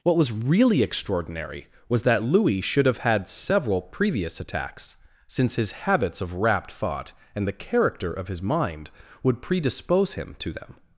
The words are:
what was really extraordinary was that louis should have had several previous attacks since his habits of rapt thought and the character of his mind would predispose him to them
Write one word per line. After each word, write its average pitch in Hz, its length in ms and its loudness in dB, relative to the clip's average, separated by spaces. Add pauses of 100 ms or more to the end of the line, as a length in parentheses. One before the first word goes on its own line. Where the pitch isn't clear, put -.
what 170 140 4
was 139 140 4
really 156 500 4
extraordinary 82 840 -2 (200)
was 120 160 2
that 113 200 4
louis 135 380 4
should 135 240 2
have 127 140 2
had 110 280 0
several 123 540 0
previous 131 580 -4
attacks - 580 -8 (300)
since 127 280 0
his 110 160 0
habits - 500 0
of 90 140 -6
rapt 98 360 0
thought 73 420 -6 (220)
and 104 120 -2
the 98 60 -2
character - 580 -2
of 92 160 -6
his 87 140 -6
mind 95 480 -4 (340)
would 127 180 2
predispose 180 720 0
him - 260 -8
to 82 140 -6
them - 260 -14 (200)